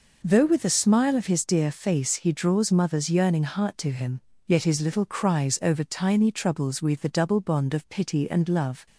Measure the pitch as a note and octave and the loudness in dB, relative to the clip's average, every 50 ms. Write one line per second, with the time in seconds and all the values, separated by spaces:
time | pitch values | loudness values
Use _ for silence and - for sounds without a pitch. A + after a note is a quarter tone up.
0 | _ _ _ _ - E3+ F#3+ A3 D4 D#4 E4+ D4+ - F3+ - - - G#3 G#3+ A#3 | _ _ _ _ 0 4 4 4 6 4 2 0 2 0 -2 2 4 4 4 4
1 | B3+ C#4 C4+ B3+ F#3+ - F3+ E3 - - F#3 D#3+ D3+ D3 D3 - - G3+ F3 C#3+ | 4 2 0 0 0 0 -2 -2 0 0 0 0 0 0 -4 -4 -2 -2 0 0
2 | C3 - - - - F3 D#3 - - F3 F#3 G#3 A3 - F#3+ F3 F3 E3 - D3+ | 0 -2 -6 -2 -2 -2 -2 0 0 0 2 2 2 2 2 2 2 2 0 -2
3 | D3+ D#3+ E3+ F3+ F#3 F#3 E3+ D#3 D3+ C#3+ - G3 G#3 - - - - D3 C3 B2+ | -2 0 0 2 2 2 2 0 0 -2 -2 -4 -4 -4 -4 -6 -6 -6 -4 -4
4 | B2+ B2 B2+ C3 _ _ - - _ - E3+ D#3+ - E3+ D#3 D3 D3+ D#3+ - G#3 | -4 -6 -6 -8 _ _ -20 -20 _ 0 0 2 2 0 0 0 -2 -2 -2 -2
5 | G3+ _ - - - G3 E3+ D3+ C#3 C3+ - - - E3+ D#3 D3 D3+ _ - - | -4 _ -4 -2 0 0 2 2 0 0 -2 -2 0 0 0 0 -4 _ -6 -2
6 | F#3 F#3+ G#3 G#3 G#3+ A3 - - - F#3+ D#3 - C#3 C3+ C3+ - D#3+ D3+ D3 - | 0 0 2 4 2 2 0 0 -2 -2 -2 0 -2 -4 -4 -2 -2 -2 -2 -2
7 | - D3+ - E3 E3 E3 G#3 G#3+ F#3+ - D#3+ C#3+ C#3 C3+ D3+ D3+ - _ - - | -4 -4 0 -2 0 0 0 -2 0 0 -2 0 0 -2 -2 -4 -6 _ -6 -6
8 | F3+ - - D3 C#3+ - - F3 E3 E3+ F3 E3+ C#3+ C3 C3 - - _ _ | -4 -2 -2 -2 -2 0 0 0 0 0 0 -2 -2 -2 -6 -10 -16 _ _